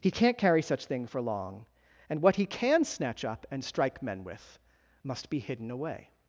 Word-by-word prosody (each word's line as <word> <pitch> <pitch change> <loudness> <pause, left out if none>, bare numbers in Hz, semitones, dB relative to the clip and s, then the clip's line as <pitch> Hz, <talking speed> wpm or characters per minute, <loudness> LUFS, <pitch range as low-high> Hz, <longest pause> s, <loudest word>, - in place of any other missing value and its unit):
He 190 - +4
can't 240 +6 +4
carry 170 -5 +6
such 145 -3 -2
thing 125 -3 -3
for 125 +2 -5
long. 105 -2 -5 0.4
And 155 +1 -3
what 195 0 +8
he 200 -1 +2
can 280 - +4
snatch 130 - -4
up 110 +1 -6
and 135 -1 -5
strike 135 - -1
men 95 -8 -6
with - - -15 0.4
must 130 -3 -7
be 150 - 0
hidden 115 -1 -7
away." 150 +6 -7
135 Hz, 200 wpm, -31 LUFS, 115-180 Hz, 0.4 s, what